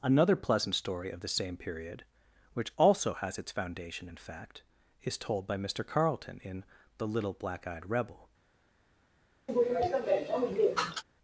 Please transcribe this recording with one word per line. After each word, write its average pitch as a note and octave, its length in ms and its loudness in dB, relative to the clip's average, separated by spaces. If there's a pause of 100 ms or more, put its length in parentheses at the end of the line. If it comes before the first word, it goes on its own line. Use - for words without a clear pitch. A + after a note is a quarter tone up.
Another C3+ 320 6
pleasant G#2 380 2
story F#2 380 -4
of F#2 80 -8
the F#2 80 -8
same F2+ 300 -2
period, E2+ 480 -8 (480)
which - 240 -4
also D#3+ 380 6
has F#2 220 -6
its - 140 -10
foundation F2+ 580 -8
in E2+ 100 -14
fact, - 460 -14 (400)
is - 140 -4
told G2 300 -4
by G2+ 100 0
Mister G2 280 -4
Carleton D3+ 600 0
in F#2+ 220 -8 (320)
"The A2 100 -2
Little G#2+ 240 0
Black F2+ 340 -6
Eyed E2+ 220 -8
Rebel." A2+ 400 -2 (3000)